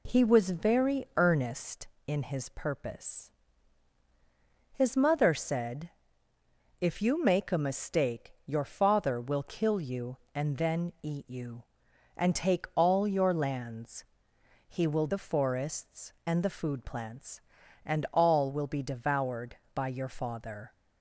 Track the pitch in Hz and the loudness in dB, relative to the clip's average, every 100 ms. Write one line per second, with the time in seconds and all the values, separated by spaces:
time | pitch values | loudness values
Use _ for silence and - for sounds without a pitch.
0 | - 254 226 233 185 175 214 247 262 277 | 2 2 6 6 6 0 2 2 2 -2
1 | - - 175 160 120 135 - - - _ | -2 4 4 4 0 -6 -12 -14 -16 _
2 | - 147 - 135 - - 151 139 117 - | -4 -4 -4 -6 -8 -6 -6 -6 -8 -10
3 | - - - _ _ _ _ _ _ _ | -14 -16 -20 _ _ _ _ _ _ _
4 | _ _ _ _ _ _ _ - 262 262 | _ _ _ _ _ _ _ 0 0 4
5 | 294 320 202 151 - 131 117 135 170 _ | 4 6 4 4 -4 -4 -4 -8 -12 _
6 | _ _ _ _ _ _ _ _ 175 - | _ _ _ _ _ _ _ _ -2 0
7 | 214 311 285 185 - 170 143 131 - 170 | 0 2 4 2 2 -2 -2 -4 -2 0
8 | 131 117 - - - 147 139 - 196 208 | 0 -2 -14 -20 -4 -4 -4 0 2 4
9 | 143 120 120 143 - - 220 208 139 123 | 0 -2 -2 -4 -4 -2 0 0 -2 -4
10 | 120 127 _ 143 147 135 165 165 175 _ | -6 -10 _ -4 -2 0 0 0 -4 _
11 | 151 143 - 127 120 117 - _ _ _ | -8 -8 -8 -10 -8 -12 -18 _ _ _
12 | _ - 180 175 185 180 - - 175 190 | _ -2 0 2 0 0 0 2 4 4
13 | 208 190 190 175 139 127 120 113 117 - | 2 2 2 2 0 -2 -6 -10 -12 -18
14 | - _ _ _ _ _ _ - 165 151 | -20 _ _ _ _ _ _ -2 0 2
15 | 156 196 - 156 135 127 147 - - - | 0 -2 -2 0 2 0 -4 -8 -12 -20
16 | - _ - 170 185 - 160 135 - 120 | -20 _ -2 0 0 -2 -4 -4 -6 -8
17 | 113 117 - - _ _ - _ - 156 | -8 -12 -16 -20 _ _ -20 _ -4 -2
18 | 143 - 170 156 135 143 143 143 135 123 | 0 4 6 4 2 -2 -4 -4 -4 -2
19 | 143 139 131 120 120 - _ - 135 127 | 0 0 0 -4 -8 -14 _ -6 -4 -4
20 | 131 - 123 113 113 104 110 _ _ _ | -6 -6 -6 -6 -10 -12 -14 _ _ _